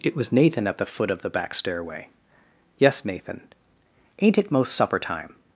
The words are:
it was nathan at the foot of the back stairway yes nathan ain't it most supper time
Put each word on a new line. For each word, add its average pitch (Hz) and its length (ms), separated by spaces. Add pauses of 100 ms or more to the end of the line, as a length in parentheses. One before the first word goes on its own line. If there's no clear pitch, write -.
it 160 120
was 127 160
nathan 123 340
at 95 140
the 101 80
foot 104 240
of 92 100
the 98 80
back 87 240
stairway 85 540 (720)
yes 135 260
nathan - 480 (640)
ain't 208 220
it 196 100
most 131 240
supper 104 240
time 82 380 (200)